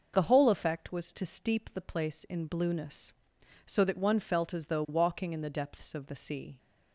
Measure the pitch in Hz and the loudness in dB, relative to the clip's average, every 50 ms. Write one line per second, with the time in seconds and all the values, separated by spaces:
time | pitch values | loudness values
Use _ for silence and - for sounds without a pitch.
0 | _ _ - 190 170 - 247 277 285 247 202 - - 165 165 - _ - 185 175 | _ _ 2 2 4 8 8 8 8 8 4 4 0 -2 -2 -2 _ -6 -6 -6
1 | 170 - - - 196 - - - _ 226 226 220 - - _ 190 - - - 165 | -6 -6 -6 -6 -6 -6 -6 -4 _ 0 0 0 -2 -6 _ -10 -10 -4 -4 -2
2 | 160 156 - - - _ 180 170 165 151 - 170 175 175 165 160 151 147 - - | -2 -2 -4 -8 -10 _ -4 -4 -4 -4 -2 -2 0 0 0 -2 -4 -6 -6 -6
3 | - - _ _ _ _ _ _ - - - - _ - - - 196 180 180 180 | -6 -8 _ _ _ _ _ _ -20 -20 -20 -20 _ -2 2 2 2 2 2 0
4 | 190 208 214 214 - - 180 170 170 - - 170 156 - 160 151 151 151 147 165 | 2 2 2 2 0 0 0 0 0 -2 -4 -8 -4 -2 -2 -2 -2 0 2 2
5 | 170 175 170 - 190 170 165 156 151 151 143 151 143 - - - - - - 151 | 2 2 2 -2 -6 -4 -4 -4 -6 -4 -4 -4 -6 -6 -10 -12 -12 -8 -8 -8
6 | 139 - - - - - 151 135 135 147 139 - _ _ _ _ _ _ | -8 -8 -10 -10 -6 -6 -6 -8 -8 -12 -16 -20 _ _ _ _ _ _